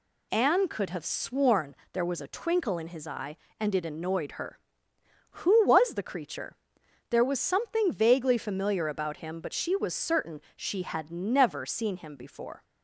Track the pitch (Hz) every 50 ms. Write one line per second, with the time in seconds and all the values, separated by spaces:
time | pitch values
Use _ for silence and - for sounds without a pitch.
0 | _ _ _ _ _ _ - 220 240 285 330 381 403 - - - 202 156 170 170
1 | - - - - - - 247 269 277 262 220 180 147 139 - _ - _ - 190
2 | 175 175 175 156 147 - - - - 330 349 359 - 240 180 170 160 160 170 160
3 | 151 160 135 131 131 147 151 _ _ _ _ _ 220 208 190 185 160 160 151 160
4 | 170 185 190 185 151 139 - - 143 - - _ _ _ _ _ _ _ _ _
5 | _ _ _ _ _ _ _ - - 339 427 466 403 262 254 370 494 453 - 208
6 | 185 - - 170 151 - - - 110 - - _ _ _ _ _ _ _ _ _
7 | _ _ 240 233 247 262 277 247 - - 359 403 480 - - 440 440 370 208 170
8 | 220 233 254 269 226 262 247 233 - 220 190 190 196 208 202 180 160 151 143 -
9 | 151 156 151 - - 160 160 165 160 - - - - 330 370 392 240 180 - -
10 | - - 330 339 - - 156 151 _ - _ - - - - 190 180 - - 160
11 | - - 170 170 185 214 247 277 262 202 - 143 123 - - - 226 214 185 175
12 | - 151 147 123 123 131 - - 127 - - - _ _ _ _